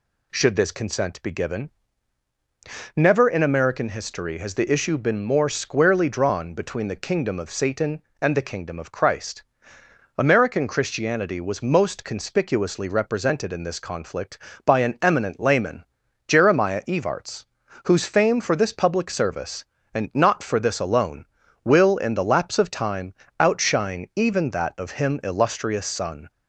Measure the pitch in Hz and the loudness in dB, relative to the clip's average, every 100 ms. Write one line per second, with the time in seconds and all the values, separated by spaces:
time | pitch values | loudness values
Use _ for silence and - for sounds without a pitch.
0 | _ _ _ - 131 104 95 - 107 - | _ _ _ 0 2 2 -2 -2 -6 -4
1 | 92 - 104 82 85 90 147 _ _ _ | -6 -6 -10 -6 -4 -6 -8 _ _ _
2 | _ _ _ _ _ _ - - - - | _ _ _ _ _ _ -18 -18 -8 4
3 | 165 190 247 165 151 139 131 127 117 107 | 4 6 4 4 2 2 2 0 -6 -8
4 | - - 87 80 101 95 117 143 - 151 | -10 -8 -6 -6 -6 -2 0 0 0 -2
5 | 113 107 104 143 147 - - 131 165 185 | -2 -2 0 0 0 -2 -4 2 4 4
6 | 160 123 135 92 82 82 - 120 104 90 | 0 0 0 0 -6 -10 -8 -6 -6 -6
7 | - 180 107 92 82 - 135 131 151 156 | -4 -2 -2 -4 -8 -2 -2 -2 -4 -4
8 | _ _ 147 143 131 98 85 82 82 - | _ _ 0 0 -2 -10 -10 -12 -12 0
9 | 147 76 - - _ _ - - - _ | 0 0 -8 -16 _ _ -20 -20 -20 _
10 | _ - 139 202 247 185 131 - 127 - | _ 0 4 6 4 0 -2 -2 -2 -4
11 | 110 117 95 90 90 101 120 160 196 - | -4 -4 -4 -6 -6 -4 2 4 2 -4
12 | - 107 - 202 - 117 95 - 98 104 | -8 -8 -2 -2 0 0 0 -4 -2 -2
13 | 107 104 131 151 92 85 85 82 - 85 | -2 -2 -2 -2 -4 -6 -6 -8 -10 -10
14 | 82 - 101 - - - - 131 120 117 | -8 -8 -8 -14 -20 -2 2 4 2 2
15 | 180 156 101 82 131 139 92 82 _ _ | 2 2 -2 -2 2 2 0 -10 _ _
16 | _ _ - 156 190 160 101 98 - 185 | _ _ 2 6 6 4 0 -2 -4 -4
17 | 98 57 - - _ _ _ - - 175 | -4 -6 -10 -18 _ _ _ -8 2 2
18 | - 208 220 240 - 160 220 - 180 180 | 4 2 4 2 0 0 0 2 0 0
19 | 175 - 104 82 - - - _ _ 113 | -4 -2 -2 -2 -10 -14 -16 _ _ -6
20 | 104 139 180 - - 117 113 - 92 117 | -4 2 2 2 -2 0 0 -2 0 2
21 | 92 71 - _ _ _ 113 156 190 196 | 0 -6 -20 _ _ _ 4 6 6 4
22 | 113 101 95 147 180 - 185 - 107 98 | 0 0 2 2 2 0 0 -2 -4 -4
23 | 92 _ _ - 165 - - 131 98 90 | -8 _ _ 2 2 2 0 0 0 -6
24 | 90 - 226 196 147 92 85 - 92 - | -6 0 0 2 0 -2 -4 -4 -10 -4
25 | 139 143 95 90 113 - 117 104 - - | -2 -2 -4 0 0 0 -4 -4 -4 -6
26 | 87 76 87 _ | -6 -8 -18 _